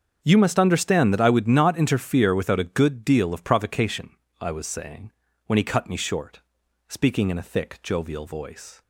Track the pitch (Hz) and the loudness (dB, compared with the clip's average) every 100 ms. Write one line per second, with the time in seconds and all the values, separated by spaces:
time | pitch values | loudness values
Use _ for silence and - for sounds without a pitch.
0 | _ _ 147 208 190 - 185 170 - 185 | _ _ 4 6 6 4 2 2 2 2
1 | 113 98 117 120 107 135 160 165 151 131 | 2 4 4 2 2 4 2 2 0 0
2 | - 139 101 92 98 92 85 - 147 123 | 0 2 2 2 0 -2 -2 0 0 0
3 | 110 135 87 87 - 117 104 - 110 - | 0 0 0 -4 0 0 0 -4 -4 -6
4 | - _ _ _ 87 80 - - 78 76 | -14 _ _ _ -8 -8 -10 -12 -12 -18
5 | 104 _ _ _ - 107 104 123 - 90 | -20 _ _ _ -2 -2 0 -4 -4 -8
6 | - 85 71 - _ _ _ _ _ - | -6 -6 -8 -20 _ _ _ _ _ -2
7 | 135 113 98 87 - 92 76 - - 90 | -2 0 -2 -4 -6 -6 -6 -14 -6 -6
8 | 80 76 76 78 71 - - - | -6 -12 -10 -12 -12 -16 -20 -20